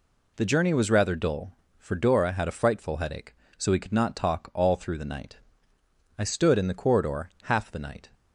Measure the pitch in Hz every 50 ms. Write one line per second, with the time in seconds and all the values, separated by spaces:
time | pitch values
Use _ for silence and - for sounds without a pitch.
0 | _ _ _ _ _ _ _ - 113 98 131 160 175 180 165 131 110 98 113 104
1 | 101 92 87 80 90 82 76 73 71 95 - _ _ _ _ _ _ - 101 87
2 | 113 120 127 110 87 87 92 95 85 85 - - - 117 113 - - - 78 76
3 | 85 78 80 - - - _ _ _ _ _ _ - 104 95 87 - 92 104 110
4 | 117 107 - - - 90 80 80 - - _ - 90 92 90 - - - 85 73
5 | 76 71 73 67 - - - - _ _ _ _ _ _ _ _ _ _ _ _
6 | _ _ _ - 104 - - - 170 170 135 107 92 92 90 - - 131 123 101
7 | 80 78 71 73 85 - _ _ - - 123 110 - - - 80 71 69 69 -
8 | - - _ _ _ _